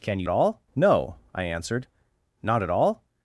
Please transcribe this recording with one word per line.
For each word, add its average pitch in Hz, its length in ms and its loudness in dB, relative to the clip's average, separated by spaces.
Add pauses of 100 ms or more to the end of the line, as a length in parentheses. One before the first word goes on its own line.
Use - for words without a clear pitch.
"Can 101 180 -4
you 92 80 -4
all?" 143 340 0 (140)
"No," 131 400 2 (180)
I 92 100 -4
answered. 87 440 -6 (560)
"Not 110 200 0
at 85 60 -4
all?" 143 340 0 (220)